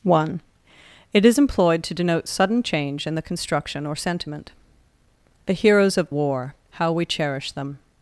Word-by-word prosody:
One, 160 -3 +2 0.7
It 210 +1 +5
is 235 0 +8
employed 180 - +3
to 185 - -6
denote 170 -2 -1
sudden 225 +6 +1
change 145 -6 -3
in 155 - -5
the 160 - -3
construction 150 -3 -5
or 150 0 -5
sentiment: 160 -3 -6 1.0
"The 190 - +1
Heroes 200 0 +4
of 175 -6 0
War, 140 -2 -3 0.2
how 165 -1 -1
we 170 +1 -1
cherish 140 -4 -3
them." 140 -1 -10
165 Hz, 155 wpm, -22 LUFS, 145-185 Hz, 1.0 s, is